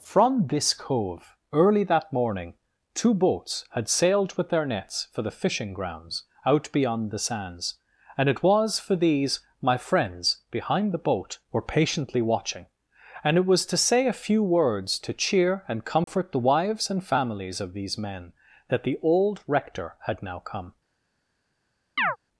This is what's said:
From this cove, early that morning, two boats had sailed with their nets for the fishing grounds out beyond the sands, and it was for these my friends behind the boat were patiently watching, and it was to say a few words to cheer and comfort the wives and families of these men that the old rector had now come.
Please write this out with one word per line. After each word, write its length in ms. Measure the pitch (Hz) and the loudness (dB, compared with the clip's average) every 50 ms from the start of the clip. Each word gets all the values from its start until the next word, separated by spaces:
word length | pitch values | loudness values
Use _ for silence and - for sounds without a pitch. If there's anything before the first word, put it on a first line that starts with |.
| - | -20
From 440 | - - 185 220 262 269 247 170 | 4 6 6 6 6 4 2 0
this 260 | 123 151 147 - - - | 0 0 0 0 0 -2
cove, 640 | - - - 139 120 104 92 87 85 - - _ _ _ _ - | -2 -4 -2 0 0 0 -2 -6 -8 -14 -20 _ _ _ _ 2
early 300 | 151 170 202 214 208 196 | 4 4 6 4 2 2
that 280 | 185 170 156 - - | 2 0 0 0 -2
morning, 440 | 135 123 123 117 101 92 87 85 - _ _ _ _ _ _ _ _ | -2 0 0 0 -2 -4 -6 -10 -14 _ _ _ _ _ _ _ _
two 180 | - - 233 233 | 0 2 2 4
boats 520 | 175 185 170 104 87 - - - - - _ - | 4 4 2 2 0 -4 -8 -10 -10 -10 _ -6
had 140 | 123 110 | -6 -2
sailed 460 | - - - 170 180 196 202 196 185 - | -2 0 2 4 4 4 2 0 0 -2
with 160 | - 170 - | -4 -2 0
their 160 | 175 160 151 | 0 -2 0
nets 420 | 139 117 95 - _ - - - _ | -2 -4 -4 -6 _ -8 -8 -8 _
for 100 | _ - | _ -6
the 80 | 107 107 | -6 -6
fishing 460 | - - - 185 - - 120 101 92 | -6 -2 -2 -2 -2 -2 -6 -6 -6
grounds 480 | 92 95 90 82 80 82 85 - - - _ _ _ _ | -6 -8 -8 -8 -12 -14 -10 -12 -12 -12 _ _ _ _
out 280 | 127 143 156 - - | 2 2 2 0 -2
beyond 400 | - 147 135 120 113 113 110 104 | -2 0 0 0 0 -2 -4 -4
the 80 | 107 101 | -4 -6
sands, 580 | - - 117 107 98 90 85 87 - - - _ _ _ _ _ _ - - | -4 -4 -4 -6 -6 -10 -10 -10 -10 -10 -10 _ _ _ _ _ _ -10 -4
and 100 | - 135 | 0 0
it 140 | 139 131 - | 0 0 2
was 380 | - 180 202 214 220 220 - - | 2 4 4 4 2 0 -4 -6
for 160 | - - 202 | -2 -2 0
these 460 | 170 175 170 151 139 139 131 - - _ _ _ _ | 2 2 2 2 2 0 -2 -2 -6 _ _ _ _
my 160 | - 131 123 | 0 0 0
friends 640 | 123 - - 190 180 131 95 87 87 87 - - - _ _ | 0 0 0 0 0 0 0 -6 -4 -4 -4 -4 -4 _ _
behind 420 | - 113 - - 143 180 214 214 | -8 -6 -2 -2 -2 0 0 -2
the 140 | 175 160 - | -2 -2 0
boat 320 | 151 127 98 - _ - - _ _ | 0 0 0 -2 _ -14 -18 _ _
were 120 | - 117 | -4 -4
patiently 580 | - - - 151 160 - - 160 139 - - 127 | -4 0 0 0 2 2 0 -4 -6 -2 -2 0
watching, 460 | 113 113 113 101 - - - 92 87 _ _ _ _ _ _ _ - - - - - | 2 2 0 0 -2 -8 -10 -10 -14 _ _ _ _ _ _ _ -20 -20 -20 -2 0
and 120 | 151 156 | 2 2
it 100 | 175 185 | 4 4
was 200 | 185 185 175 - | 4 4 2 2
to 100 | - - | 0 0
say 300 | 170 - - 240 247 269 | 0 2 4 2 4 2
a 160 | 254 208 - | 2 -2 -2
few 180 | - - 208 220 | 0 0 2 2
words 600 | 214 180 170 170 156 123 107 101 95 95 - - | 4 4 4 4 4 4 2 0 -2 -4 -6 -6
to 120 | - - | -4 -8
cheer 520 | 113 - - - - 190 175 180 190 190 - | -4 -4 -2 2 2 4 4 2 0 -2 -4
and 180 | - 117 113 - | -6 -6 -6 -6
comfort 460 | - - 160 175 - - 190 175 - | 0 0 0 0 2 -2 -4 -4 0
the 80 | - 131 | -2 2
wives 500 | 120 127 139 156 180 208 220 214 - - | 4 4 4 4 2 0 -2 -4 -4 -4
and 160 | 196 185 180 | -4 -4 -2
families 540 | - - 143 131 120 107 98 95 92 92 - | 0 0 0 0 0 -4 -6 -6 -8 -6 -6
of 140 | 101 90 | -8 -6
these 260 | 90 101 98 95 - - | -6 -8 -6 -6 -6 -6
men 340 | 107 101 98 92 87 85 _ _ _ _ _ _ _ _ | -6 -8 -8 -10 -12 -16 _ _ _ _ _ _ _ _
that 160 | 127 120 - | -4 -2 0
the 160 | 127 151 - | -2 -4 0
old 400 | - 160 165 185 196 208 208 - _ - | 2 2 4 4 2 0 -2 -6 _ -2
rector 480 | 143 139 - - _ - 87 82 - _ | -2 -2 -2 -4 _ -10 -10 -10 -12 _
had 200 | - - 110 - | -6 -6 -6 -6
now 160 | - 95 90 85 | -8 -10 -10 -10
come. 360 | _ - - 101 90 90 _ _ _ _ _ _ _ _ _ _ _ _ _ _ _ _ _ _ _ _ _ _ _ _ _ - 880 679 554 _ _ _ _ | _ -10 -10 -10 -10 -12 _ _ _ _ _ _ _ _ _ _ _ _ _ _ _ _ _ _ _ _ _ _ _ _ _ -2 -2 -2 -2 _ _ _ _